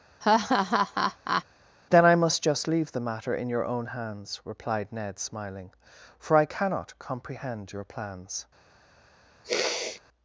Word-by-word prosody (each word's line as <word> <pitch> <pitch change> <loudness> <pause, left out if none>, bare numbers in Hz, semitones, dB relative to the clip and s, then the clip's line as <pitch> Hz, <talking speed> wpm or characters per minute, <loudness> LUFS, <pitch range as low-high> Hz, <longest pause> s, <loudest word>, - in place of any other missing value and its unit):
"Then 170 -1 +9
I 170 0 +10
must 165 -1 +3
just 150 -1 +2
leave 160 -1 +1
the 125 - -4
matter 115 -2 -4
in 125 - -3
your 120 -1 -1
own 120 0 -3
hands," 110 -5 -8
replied 110 0 -5
Ned, 105 -4 -7
smiling, 100 -3 -8 0.5
"for 155 - +4
I 155 - +7
cannot 195 +4 -3
comprehend 120 -6 -9
your 100 0 -9
plans." 95 -3 -8
115 Hz, 115 wpm, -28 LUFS, 105-150 Hz, 0.5 s, I